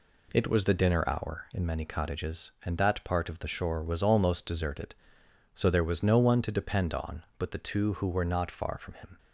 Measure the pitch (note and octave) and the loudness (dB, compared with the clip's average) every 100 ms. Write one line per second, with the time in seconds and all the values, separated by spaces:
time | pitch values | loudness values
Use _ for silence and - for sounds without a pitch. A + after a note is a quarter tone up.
0 | _ _ _ A#2+ - A2 G2 F2+ F#2 E2+ | _ _ _ -2 2 2 2 4 4 4
1 | - D2 - D#2 - - F2 D#2+ D#2 - | 2 -2 -4 -10 -10 -4 -2 -2 -4 -4
2 | D2+ D2 D#2+ E2 - _ - E2+ G2+ - | -4 -4 -6 -6 -10 _ -6 2 2 0
3 | - F2 E2+ D#2+ - - F2 D#2+ D#2+ E2+ | -2 -2 -2 -8 -8 -4 -2 -2 -2 0
4 | G2+ A2 F2+ F2+ - E2 D#2 C#2 - - | 4 4 4 0 -4 -4 -4 -6 -12 -14
5 | _ _ _ _ _ - F#2+ F2 E2 E2+ | _ _ _ _ _ 0 4 4 2 2
6 | G#2 A#2 A#2+ A#2+ A2+ G2+ - G2+ F2 - | 4 6 6 4 2 -4 -2 0 0 -2
7 | - - - _ F2+ D#2+ - G#2 G#2 G2 | -6 -12 -14 _ -6 -4 -4 0 0 0
8 | F#2+ F2+ F2 F2 F2 - - - - - | -2 0 0 0 -2 -4 -6 -6 -12 -16
9 | - F2 _ | -20 -20 _